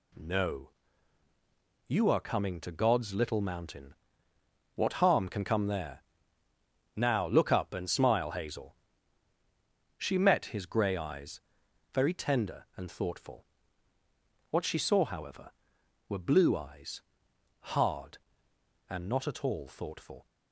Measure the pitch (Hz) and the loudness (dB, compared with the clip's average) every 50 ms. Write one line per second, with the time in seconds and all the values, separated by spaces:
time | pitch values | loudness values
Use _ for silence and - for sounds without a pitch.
0 | _ _ _ - - 82 92 95 92 85 73 67 67 - _ _ _ _ _ _ | _ _ _ -14 -6 -2 0 0 0 0 -2 -6 -10 -16 _ _ _ _ _ _
1 | _ _ _ _ _ _ _ _ _ _ _ _ _ _ _ _ _ _ 127 196 | _ _ _ _ _ _ _ _ _ _ _ _ _ _ _ _ _ _ 0 2
2 | 233 190 123 92 - - - 104 101 98 90 82 - 90 85 80 110 113 120 123 | 4 4 2 2 0 -2 -2 -2 0 -2 -4 -6 -8 -10 -4 0 2 4 4 2
3 | 117 101 98 101 120 - 113 107 101 95 90 87 85 - - 71 69 67 - _ | 0 -2 0 0 0 0 0 -2 -2 -2 -4 -6 -8 -10 -12 -14 -16 -16 -20 _
4 | _ _ _ _ _ _ _ _ _ _ _ _ _ _ _ - 104 120 - - | _ _ _ _ _ _ _ _ _ _ _ _ _ _ _ 0 0 0 4 4
5 | 185 185 165 117 95 85 - 104 95 - 113 107 104 101 104 98 82 73 67 - | 6 6 6 6 4 0 -2 -4 0 2 0 0 2 0 -2 -2 -4 -6 -10 -14
6 | _ _ _ _ _ _ _ _ _ _ _ _ _ _ _ _ _ _ _ 104 | _ _ _ _ _ _ _ _ _ _ _ _ _ _ _ _ _ _ _ -2
7 | 117 123 113 104 90 82 101 151 165 - 131 101 78 _ - 90 90 90 - - | 0 2 2 0 0 4 4 2 4 4 2 2 2 _ -6 -8 -4 -4 0 2
8 | 131 127 113 92 78 78 - 87 82 78 76 71 67 69 _ _ _ _ _ _ | 4 4 4 2 0 -2 -4 -6 -6 -6 -10 -12 -14 -14 _ _ _ _ _ _
9 | _ _ _ _ _ _ _ _ _ _ _ _ _ _ _ _ _ _ _ _ | _ _ _ _ _ _ _ _ _ _ _ _ _ _ _ _ _ _ _ _
10 | - - 196 180 190 202 151 - - - - 104 92 - - 113 107 98 95 87 | -4 0 0 4 6 4 4 4 0 -6 -6 -6 -6 0 0 2 2 2 0 -2
11 | 78 76 73 71 71 - - - _ _ _ _ _ _ _ _ _ _ - 131 | -4 -6 -8 -10 -12 -14 -16 -18 _ _ _ _ _ _ _ _ _ _ 0 0
12 | 131 156 180 - - - 139 127 107 87 - 73 - _ _ - 92 87 - - | 0 0 0 -2 0 0 2 2 2 -2 -4 -12 -18 _ _ -10 -10 -10 -4 -4
13 | 107 87 85 - _ - 60 57 _ _ _ _ _ _ _ _ _ _ _ _ | -4 -4 -4 -6 _ -16 -16 -16 _ _ _ _ _ _ _ _ _ _ _ _
14 | _ _ _ _ _ _ _ _ _ _ - 135 - - - 156 - - 208 202 | _ _ _ _ _ _ _ _ _ _ 0 0 0 0 -2 -2 2 4 4 4
15 | 160 117 90 80 73 71 - - - - _ _ _ _ _ _ _ _ _ _ | 4 2 -2 -8 -8 -10 -12 -14 -18 -18 _ _ _ _ _ _ _ _ _ _
16 | _ _ 101 95 87 107 147 185 180 147 101 78 73 71 69 71 71 - - - | _ _ -6 -4 0 4 4 6 6 6 2 0 -4 -10 -14 -16 -14 -14 -14 -14
17 | _ _ _ _ _ _ _ _ _ _ _ _ - - - 143 127 98 80 71 | _ _ _ _ _ _ _ _ _ _ _ _ -14 -4 0 2 2 2 0 -4
18 | 69 71 - - _ _ _ _ _ _ _ _ _ _ _ _ _ _ 92 90 | -10 -14 -18 -20 _ _ _ _ _ _ _ _ _ _ _ _ _ _ -8 -6
19 | 87 95 117 131 - 147 135 - - 135 104 80 71 65 - - 87 76 76 - | -4 -2 -2 -2 -2 -4 -6 -4 -4 -4 -4 -4 -8 -12 -10 -10 -10 -10 -10 -12
20 | - - 69 65 _ _ _ _ _ _ | -16 -16 -18 -18 _ _ _ _ _ _